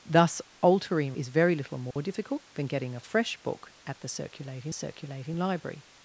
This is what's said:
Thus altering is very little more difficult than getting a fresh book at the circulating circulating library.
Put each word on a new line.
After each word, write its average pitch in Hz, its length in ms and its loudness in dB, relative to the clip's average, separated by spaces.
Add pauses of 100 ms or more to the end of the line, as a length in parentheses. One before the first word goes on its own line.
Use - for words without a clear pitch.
Thus 165 360 6 (200)
altering 175 520 4
is 127 160 -4
very 165 260 6
little 139 240 -6
more 127 240 -4
difficult 208 400 -4 (120)
than 143 120 -2
getting 127 280 -4
a 120 60 -8
fresh - 420 0
book - 300 -6 (140)
at 139 140 -8
the 131 80 -8
circulating 135 640 -8
circulating 139 640 -8
library. 175 500 -2 (200)